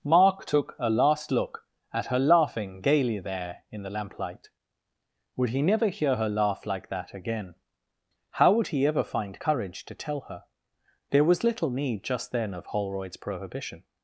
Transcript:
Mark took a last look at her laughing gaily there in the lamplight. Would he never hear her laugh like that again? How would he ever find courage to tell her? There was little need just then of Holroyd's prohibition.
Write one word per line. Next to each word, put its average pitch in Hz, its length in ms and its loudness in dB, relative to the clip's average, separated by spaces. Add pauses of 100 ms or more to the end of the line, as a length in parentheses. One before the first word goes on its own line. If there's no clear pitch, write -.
Mark 185 440 4
took - 340 0
a 123 100 0
last 135 400 2
look 120 360 -2 (280)
at 113 120 -4
her 127 140 0
laughing 131 600 2
gaily 123 400 2
there 92 500 -6
in 104 140 -10
the 98 60 -6
lamplight. 101 580 -8 (880)
Would 127 140 0
he 131 120 0
never 180 280 2
hear 139 260 0
her 110 160 0
laugh 104 380 0
like 95 220 -6
that 92 260 -8
again? 98 400 -6 (760)
How 156 200 6
would 220 160 2
he 139 180 0
ever 147 180 2
find 104 380 -4
courage 117 460 -2
to - 100 -12
tell 147 320 -6
her? 87 160 -12 (680)
There 143 120 6
was 170 220 4
little 214 240 0
need 123 340 -2
just - 300 -4
then 110 200 -2
of 87 120 -8
Holroyd's 98 500 -4
prohibition. 95 720 -8 (180)